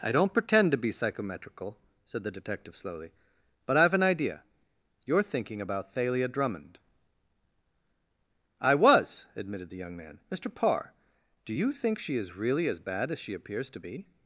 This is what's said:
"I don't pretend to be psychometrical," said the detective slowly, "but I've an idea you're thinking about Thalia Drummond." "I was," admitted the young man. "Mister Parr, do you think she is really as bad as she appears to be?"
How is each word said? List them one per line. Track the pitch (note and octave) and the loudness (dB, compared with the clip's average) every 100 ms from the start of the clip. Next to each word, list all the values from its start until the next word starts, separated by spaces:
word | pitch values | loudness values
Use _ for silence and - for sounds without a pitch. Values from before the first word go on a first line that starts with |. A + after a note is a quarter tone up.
"I | A2 | 2
don't | B2 F#3+ | 2 4
pretend | - A3 A3 F#3+ | 2 4 4 6
to | C#3 | 4
be | A#2 | 0
psychometrical," | - A2+ - G2+ F2+ - - F#2+ G#2 _ _ | 0 -2 -2 -6 -8 -12 -10 -10 -10 _ _
said | - B2 | -10 -6
the | G#2 | -6
detective | F#2+ G2+ G2+ - | -8 -8 -8 -8
slowly, | - G2 E2 E2 _ _ _ _ _ - | -12 -10 -10 -12 _ _ _ _ _ 2
"but | C#3 | 6
I've | E3+ | 6
an | F#3+ | 6
idea | F#3+ E3 B2 - _ _ _ _ _ _ | 2 2 -2 -4 _ _ _ _ _ _
you're | - E3+ | 0 0
thinking | G3+ C3 G2+ G#2+ | 2 -4 -4 -6
about | G2 G2 - | -4 -4 -4
Thalia | C3 B2 B2+ B2+ | -2 0 0 0
Drummond." | C3 C3+ E2+ D2+ - _ _ _ _ _ _ _ _ _ _ _ _ _ _ _ _ _ _ | 0 -2 -2 -12 -20 _ _ _ _ _ _ _ _ _ _ _ _ _ _ _ _ _ _
"I | B2+ | 2
was," | C#3+ A#3 A3 F2+ - - | 6 8 8 4 -12 -12
admitted | - G2 G2+ F2 | -10 -8 -8 -8
the | F2+ | -8
young | F2+ | -8
man. | E2+ D#2+ - _ | -10 -14 -18 _
"Mister | F#3 - | -8 -8
Parr, | - G#3+ G#2+ - _ _ _ _ _ | 0 2 2 -2 _ _ _ _ _
do | - | -6
you | A2 A#3+ | -2 -2
think | C#4+ A3+ A3 | 0 -2 -2
she | - | -4
is | B2+ F#2 F2+ | -4 -4 -4
really | A2+ C#3+ D#3+ | 0 0 0
as | E2+ | -4
bad | F#2+ F#2+ C3+ | -4 -4 -4
as | D#3+ | -6
she | - | -8
appears | F#2 - G#2 C3+ | -10 -6 -6 -6
to | G2 | -10
be?" | F2 B2 - _ | -12 -12 -14 _